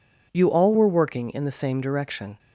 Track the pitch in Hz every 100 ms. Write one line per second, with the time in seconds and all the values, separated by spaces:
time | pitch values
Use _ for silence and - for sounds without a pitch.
0 | _ _ _ 175 180 165 190 220 214 170
1 | 151 127 120 123 143 - 139 131 135 143
2 | 139 - 101 107 _